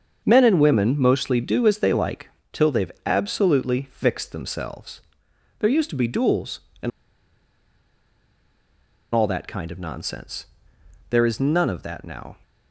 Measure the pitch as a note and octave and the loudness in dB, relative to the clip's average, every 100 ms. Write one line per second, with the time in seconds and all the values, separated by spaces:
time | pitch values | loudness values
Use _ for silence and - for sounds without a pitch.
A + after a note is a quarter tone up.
0 | _ _ - B3 B3 F3+ D3 A#2 G#2 D3 | _ _ 4 6 6 6 4 4 2 4
1 | B2+ B2+ - B2 A#2+ A3+ A#3 G3+ G3 B2+ | 2 2 0 -2 0 2 2 2 0 0
2 | E2+ F2 - _ _ - D3+ B2 F#2+ - | -2 -4 -14 _ _ 0 2 2 -2 -6
3 | - F#3+ G3+ - F#3+ C#3 B2 B2+ C#3 - | -2 0 0 0 2 2 2 -4 -4 -2
4 | C3 - - E2 C2+ - A#1 G1+ - - | -2 -2 -12 -10 -8 -8 -8 -10 -16 -20
5 | _ _ _ _ _ _ G#3+ D4 D4+ C3+ | _ _ _ _ _ _ 0 0 -2 -2
6 | A#2+ G3 B3 G#2 F#2 - _ - A#2 _ | -2 0 0 0 -4 -14 _ -8 -8 _
7 | _ _ _ _ _ _ _ _ _ _ | _ _ _ _ _ _ _ _ _ _
8 | _ _ _ _ _ _ _ _ _ _ | _ _ _ _ _ _ _ _ _ _
9 | _ A#2 G#2+ F2+ - G2+ E2 F#2 F2 D2+ | _ 0 0 -2 -6 -8 -8 -8 -8 -8
10 | - - - - - _ _ _ - - | -10 -12 -14 -16 -16 _ _ _ -20 -20
11 | - A#2+ A#2+ A2+ C#3 E3 D3+ F2 E2+ E2+ | -2 2 2 0 0 0 -2 -4 -8 -12
12 | - B1+ - - _ _ _ | -12 -14 -14 -20 _ _ _